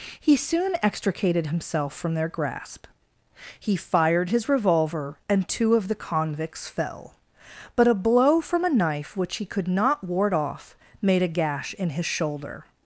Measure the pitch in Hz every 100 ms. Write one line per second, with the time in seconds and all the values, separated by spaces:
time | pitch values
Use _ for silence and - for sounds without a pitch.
0 | - - - 285 - 330 381 381 214 -
1 | 208 - 185 170 156 165 - 156 143 -
2 | 165 160 165 - 143 - - - - _
3 | _ _ _ - - - - 190 - 175
4 | 160 170 175 233 226 277 202 165 156 160
5 | 143 - - 196 185 - 220 226 190 214
6 | - 160 160 147 160 - - - 147 -
7 | - _ _ _ - - - - 240 208
8 | 202 240 269 330 - 349 359 262 165 147
9 | 147 196 180 - 202 208 180 185 226 294
10 | 175 180 202 175 147 147 - - _ -
11 | 196 185 180 165 156 139 - - 175 143
12 | 165 - 156 147 143 - - _